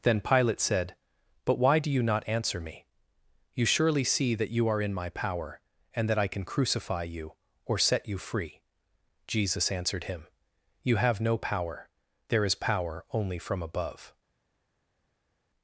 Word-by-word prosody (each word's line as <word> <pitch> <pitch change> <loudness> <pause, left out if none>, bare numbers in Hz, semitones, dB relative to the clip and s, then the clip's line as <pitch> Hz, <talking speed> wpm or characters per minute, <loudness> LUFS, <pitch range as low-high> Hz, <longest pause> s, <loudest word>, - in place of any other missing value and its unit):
Then 115 -4 +4
Pilate 125 -1 +4
said:" 90 0 +1 0.5
But - - +2
why 130 +4 +6
do 155 -1 0
you 135 -2 +2
not 110 -2 0
answer 110 -4 0
me? 80 -2 -12 0.7
You 120 - +1
surely 155 +2 +4
see 125 0 +3
that 110 -2 -1
you 115 0 +1
are 105 -1 +1
in 100 -1 -2
my 90 -1 -4
power, - - -5 0.3
and 115 -1 -1
that 110 - +2
I 105 -1 +3
can 95 0 -6
crucify 120 -5 -1
you, 85 -2 -9 0.3
or - - 0
set - - +4
you 100 - -4
free." - - -6 0.7
Jesus 100 -5 +1
answered 90 -1 -2
him:" 90 -4 -7 0.6
You 120 - +3
have 115 -1 +2
no 115 0 +2
power. 90 -6 -4 0.4
There 110 -3 +3
is 95 - +3
power 85 -5 -2
only 100 -5 -2
from 90 +2 -4
above." 80 -1 -7
105 Hz, 160 wpm, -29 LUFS, 90-115 Hz, 0.7 s, why